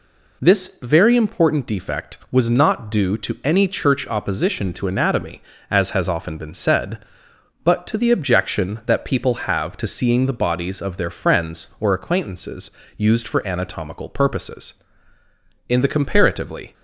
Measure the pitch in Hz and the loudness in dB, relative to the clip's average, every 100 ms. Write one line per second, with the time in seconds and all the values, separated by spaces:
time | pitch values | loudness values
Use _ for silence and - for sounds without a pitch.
0 | _ _ _ _ 139 214 - _ 120 151 | _ _ _ _ 4 4 0 _ 2 4
1 | 220 240 220 - 160 151 120 98 - 73 | 6 4 0 2 2 2 -2 -4 -4 -6
2 | - - - 127 117 120 165 190 113 107 | -8 -16 0 2 2 4 2 0 -2 0
3 | 95 110 - 117 139 180 190 - 143 139 | 2 0 -4 -4 0 2 2 0 0 0
4 | - 107 - 98 180 - 95 - 95 98 | -2 -4 -2 -2 -2 -2 -4 -2 -4 0
5 | 170 120 82 - - - _ 101 95 98 | 0 -2 -4 -16 -20 -20 _ 0 2 0
6 | 90 82 - 78 76 - - 120 98 110 | 0 -2 -4 -8 -10 -4 0 0 -2 -10
7 | - _ _ _ _ _ - 175 - 208 | -14 _ _ _ _ _ 0 0 -2 -2
8 | 233 220 139 104 - - 92 110 - 113 | 2 0 4 2 2 -4 -2 -4 -2 -2
9 | - 127 131 117 - 80 78 - 101 - | 0 0 0 -2 -2 -2 -4 -4 -2 0
10 | 123 120 131 113 92 85 87 92 95 90 | 2 2 0 0 -2 -2 -4 -4 -6 -4
11 | 85 - 175 117 82 85 - _ 107 92 | -6 -2 0 2 0 -8 -10 _ 0 0
12 | - 190 127 87 - - - - - - | 0 -2 -2 -8 -8 -8 -12 -12 -20 0
13 | 107 117 - - 101 90 92 - 78 - | 2 2 0 -4 -2 -4 -4 -6 -10 -10
14 | 78 - 139 92 - - - - _ _ | -8 0 0 0 -6 -8 -10 -12 _ _
15 | _ _ _ _ _ _ - 123 139 151 | _ _ _ _ _ _ -2 0 2 0
16 | 139 - 101 - 78 80 - _ | 2 4 4 2 -8 -10 -14 _